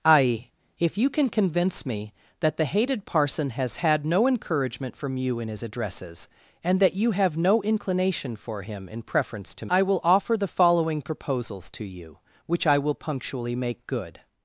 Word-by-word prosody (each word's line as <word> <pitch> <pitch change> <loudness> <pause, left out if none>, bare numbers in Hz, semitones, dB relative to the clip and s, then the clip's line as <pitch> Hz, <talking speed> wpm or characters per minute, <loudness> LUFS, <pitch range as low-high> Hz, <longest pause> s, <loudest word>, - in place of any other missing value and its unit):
'I. 130 -7 +5 0.3
If 170 +2 +1
you 265 +6 +3
can 280 -2 +2
convince 185 -5 0
me 105 -4 -5 0.3
that 155 -2 +1
the 160 - +2
hated 215 - 0
parson 145 -2 +1
has 125 -1 -3
had 155 -3 +3
no 175 +9 +3
encouragement 140 - -1
from 135 -2 -4
you 130 -2 -1
in 115 - -4
his 110 -1 -7
addresses; 100 -7 -7 0.4
and 180 +2 +2
that 190 -2 +5
you 225 +4 +2
have 190 -5 +1
no 195 +7 +4
inclination 185 - 0
for 105 -2 -7
him 100 -2 -9
in 115 +1 -8
preference 100 -4 -2
to - - -9
I 185 +2 +5
will 195 -2 +2
offer 195 +6 +4
the 200 -4 -2
following 170 -3 +4
proposals 125 - -5
to 110 - -8
you, 90 -6 -11 0.3
which 170 0 0
I 145 -1 +6
will 145 +1 0
punctually 125 -4 -4
make 120 -1 -4
good. 110 -11 -5
150 Hz, 185 wpm, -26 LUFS, 120-185 Hz, 0.4 s, I